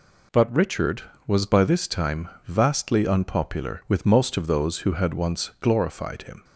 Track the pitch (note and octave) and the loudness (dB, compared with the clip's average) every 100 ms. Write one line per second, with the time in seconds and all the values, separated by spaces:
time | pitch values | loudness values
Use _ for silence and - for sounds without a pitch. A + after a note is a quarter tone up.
0 | _ _ _ A#2+ A#2 A#2+ F#3+ - D2+ G#2+ | _ _ _ 2 2 2 0 0 -2 -2
1 | - - - G2+ G2+ G2 F#2+ F3 - - | -10 -16 -2 -2 4 4 4 0 -2 -4
2 | D2+ D#2 E2+ - - F2 C3 D3 - A2 | -4 -4 -8 -14 -4 0 2 0 0 0
3 | G#2+ F#2+ F#2 F#2 D#2 D#2 C2 A1 - G2 | 2 0 0 -2 -2 -4 -6 -10 -2 0
4 | G2 A2+ C3 - D#2+ D2+ D#2 - G2 E2 | 4 4 2 -4 0 0 0 -2 -2 0
5 | F2+ D#2 E2+ E2+ - _ A#2+ A2+ F#2 - | -2 0 -2 -4 -8 _ 0 2 0 -4
6 | - - - - _ | -12 -10 -14 -18 _